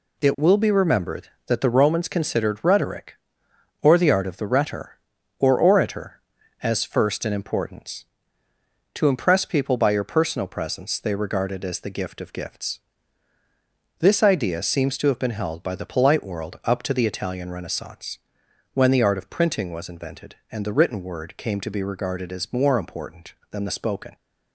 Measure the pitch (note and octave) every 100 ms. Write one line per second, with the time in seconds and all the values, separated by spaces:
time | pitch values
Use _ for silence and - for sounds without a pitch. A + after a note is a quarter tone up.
0 | _ _ C#3+ C3+ D#3 G3+ G#3+ G3 F3+ A2+
1 | F2+ E2+ - _ - A#2+ B2+ B2 D3 E3+
2 | E3+ F3 D#3 A#2+ G#2+ G#2 E3 G3 A2 F#2
3 | - - _ _ _ _ _ _ D3 E3+
4 | E3+ G2 F#2 F2+ G#2 B2+ D3+ D#2 - _
5 | _ _ _ _ C3+ C3 F3+ G3 A#2 -
6 | E2 _ _ _ _ _ A#2+ A2+ - C3+
7 | G#2+ - A2 G2+ - G#2 - F#2+ - -
8 | _ _ _ _ _ _ _ _ _ -
9 | D3 B2+ - F#3 - D#3 C3+ B2 A2 G#2
10 | G2+ D#3+ D#3+ C3 F#2+ - D#2+ - F#2+ -
11 | A2 G2+ G2+ G2+ F#2+ F#2+ F#2+ - G#2 F#2+
12 | F2+ - F2+ - D#2 _ - - _ _
13 | _ _ _ _ _ _ _ _ _ _
14 | F3 G#3 G#3 F3+ G#2+ E2+ - C#3+ C3+ -
15 | C#3+ B2+ B2 G#2+ F2 E2 F#2 F#2 F2 B2+
16 | C3+ D#3 G2 F2 D#2+ - - B2 - B2+
17 | A2+ - F#2+ F#2 F2+ F2+ F2+ - - -
18 | - - _ _ _ _ _ - C3 C3
19 | A2 F#2+ - - E3 - F2+ E2+ E2+ F2
20 | E2 E2 E2 - _ G#2+ G#2 A#2 E3 G#2
21 | F2+ E2+ D#2+ - A#2 G2+ G#2 G2+ G2 F#2+
22 | F#2+ F#2 F2+ F#2 - B2 C#3 B2 - D#2+
23 | D#2 E2+ E2+ _ _ G#2 G2+ - A#2 G2+
24 | - - _ _ _